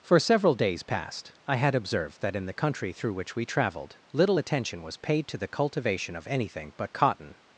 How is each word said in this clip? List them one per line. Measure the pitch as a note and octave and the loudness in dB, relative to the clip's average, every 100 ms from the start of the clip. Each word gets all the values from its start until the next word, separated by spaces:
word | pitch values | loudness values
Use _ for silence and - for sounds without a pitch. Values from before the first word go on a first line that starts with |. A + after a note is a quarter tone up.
For | - E3+ | 6 6
several | - A3+ F#3+ | 8 6 6
days | A#2+ G#2+ F2 | 4 2 0
past, | - - D#2+ - - - - | -4 -4 -4 -12 -16 -12 -2
I | B2+ | 2
had | C#3+ | 2
observed | C3 F#2+ G#2 D2+ - | 2 0 -2 -2 -4
that | G2+ | -4
in | G2 F#2+ | -2 -6
the | - | -2
country | D3+ C3+ G2+ | -2 0 -6
through | - A#2 | -4 -4
which | F#2 F#2 | -4 -4
we | - | -6
traveled, | A#2 - A2 D#2 C#2 - _ | -2 0 0 -2 -12 -16 _
little | C3+ G3 F3+ | 2 4 4
attention | - C#3+ A2 F2 | 2 -2 -2 -8
was | D#2+ - | -10 -8
paid | - D#3 D3+ | -2 -2 -2
to | - | -8
the | F#2+ | -6
cultivation | - C#3+ - A#2 F#2 - | -2 -2 0 -2 -2 -4
of | E2+ D#2 | -8 -4
anything | C3+ G#2 - D2+ - | -2 -2 -6 -12 -8
but | G#2 | -8
cotton. | - C#3 - D2 C2+ _ | 2 2 2 -12 -18 _